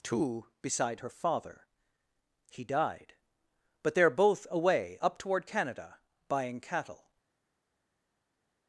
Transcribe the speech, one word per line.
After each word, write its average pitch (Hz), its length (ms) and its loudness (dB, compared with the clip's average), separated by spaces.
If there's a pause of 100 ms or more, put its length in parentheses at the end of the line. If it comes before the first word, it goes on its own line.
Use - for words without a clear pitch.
"Two 131 440 -2 (140)
beside 123 400 -2
her 120 100 -10
father. 127 580 -4 (840)
He 127 120 -12
died; 131 500 -4 (720)
but 156 120 0
they're 175 140 8
both 185 400 4
away, 156 500 2
up 175 200 0
toward 190 280 -2
Canada, 110 540 -6 (300)
buying 123 320 -2
cattle. - 500 -8 (1600)